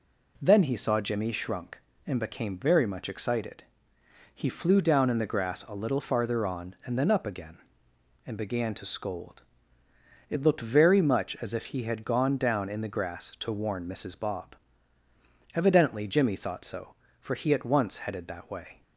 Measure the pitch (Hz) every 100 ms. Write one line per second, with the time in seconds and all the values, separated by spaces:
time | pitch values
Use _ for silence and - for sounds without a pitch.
0 | _ _ _ _ 139 208 151 120 - 110
1 | 107 104 110 110 - 95 87 - _ _
2 | - 127 113 - 110 92 131 175 110 92
3 | - 95 - 120 98 - _ _ _ _
4 | _ - - - 139 - 165 196 160 143
5 | 127 117 107 104 92 90 - 101 113 139
6 | - 123 117 120 101 90 90 - - 123
7 | 160 214 - 92 80 82 _ _ _ _
8 | _ _ - 107 104 120 113 104 - -
9 | 101 87 90 - _ _ _ _ _ _
10 | _ - _ 147 151 - 113 131 165 196
11 | 156 120 95 - 107 113 - 135 113 110
12 | 113 120 131 139 123 107 98 107 110 104
13 | 90 87 - - - 104 107 95 87 -
14 | 95 - 107 92 - - _ _ _ _
15 | _ _ _ _ _ 165 185 180 151 107
16 | 104 151 127 95 95 87 - 92 - _
17 | _ _ - 127 156 143 117 143 107 -
18 | - 92 87 87 - 95 82 - _